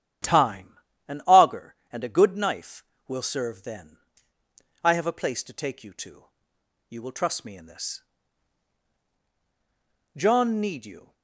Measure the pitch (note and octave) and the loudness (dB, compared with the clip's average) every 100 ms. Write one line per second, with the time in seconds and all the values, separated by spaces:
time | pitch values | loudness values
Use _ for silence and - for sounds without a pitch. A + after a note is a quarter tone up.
0 | _ _ - E3 B2 F#2+ F#2 _ _ _ | _ _ 2 4 4 -2 -18 _ _ _
1 | - D3 F3+ F#3 D#3+ F#2+ - _ _ A#2+ | -14 -8 8 8 8 2 -14 _ _ -10
2 | A#2 G2+ G3+ F#3 G3+ G2 - - _ _ | -2 4 4 4 -4 -4 -10 -20 _ _
3 | - C3 - C#3 A#2+ G#2 A#2 G#2 D#2 D#2 | -10 -6 -4 -4 -4 -8 -12 -12 -16 -20
4 | _ _ _ _ _ - _ _ E3+ E3+ | _ _ _ _ _ -20 _ _ 0 2
5 | D#3+ - D#3+ A#2+ - - D3 C3 G#2 - | -2 -4 -6 -6 -10 -8 -8 -8 -16 -16
6 | F#2+ D2+ _ _ _ _ _ _ _ A#2 | -16 -18 _ _ _ _ _ _ _ -12
7 | B2 - F3 - A#2 F#2+ D#2+ C#2+ - - | -12 -4 -4 -4 -10 -18 -20 -12 -12 -12
8 | _ _ _ _ _ _ _ _ _ _ | _ _ _ _ _ _ _ _ _ _
9 | _ _ _ _ _ _ _ _ _ _ | _ _ _ _ _ _ _ _ _ _
10 | _ C#3+ F#3+ B3 A#3+ G#3+ G#3 D3+ G#2+ E2 | _ -2 2 2 2 -2 -4 -6 -14 -18
11 | - _ | -20 _